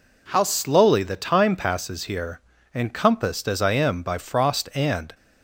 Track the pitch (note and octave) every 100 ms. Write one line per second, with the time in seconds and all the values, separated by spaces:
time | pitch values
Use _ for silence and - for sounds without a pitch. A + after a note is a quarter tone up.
0 | _ _ - F3+ G3 - - D3+ G#3+ A#2
1 | F#2+ F#2+ - F3 G#3 F#3 F#2+ F2+ - F2
2 | - F#2+ E2+ - _ _ _ B2 A#2 -
3 | A3 A3+ F#2 - - F#2+ G2 A#2 D3 F2+
4 | F2 F2 - B2 C3+ - - C#3 D3 F#2
5 | D#2+ - _ _